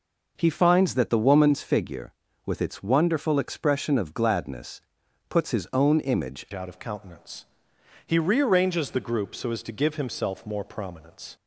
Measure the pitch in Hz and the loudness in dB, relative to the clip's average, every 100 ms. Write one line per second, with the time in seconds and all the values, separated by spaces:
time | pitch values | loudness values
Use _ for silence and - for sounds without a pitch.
0 | _ _ _ - 170 - 175 180 185 120 | _ _ _ 0 0 4 4 6 4 2
1 | 113 113 117 147 147 139 - 127 85 65 | 2 4 6 6 6 2 0 -2 0 -10
2 | 57 _ _ _ - 90 85 - 98 135 | -10 _ _ _ -8 -4 -4 -4 0 2
3 | 170 160 160 147 123 - 151 139 - 135 | 2 0 0 -2 -2 -2 -2 0 0 -2
4 | 80 - 113 92 73 62 - - _ _ | -2 0 0 0 -2 -12 -12 -18 _ _
5 | _ _ _ 170 - 110 82 131 143 156 | _ _ _ -2 0 -4 -2 0 2 2
6 | - 110 65 67 - 98 92 - 120 104 | 0 -2 -2 -10 -12 -10 -10 -10 -10 -10
7 | 90 80 - - _ _ _ _ _ - | -10 -18 -18 -18 _ _ _ _ _ -20
8 | - 165 160 247 269 185 185 170 143 127 | 0 0 2 2 4 4 2 0 -2 -4
9 | - 117 98 - 123 117 - 107 151 151 | -2 -2 -2 -6 -4 -4 -8 -2 -2 -2
10 | 127 - 104 95 107 104 98 - 95 85 | -6 -4 -4 -4 -6 -6 -6 -8 -8 -10
11 | 78 - - - | -18 -20 -20 -18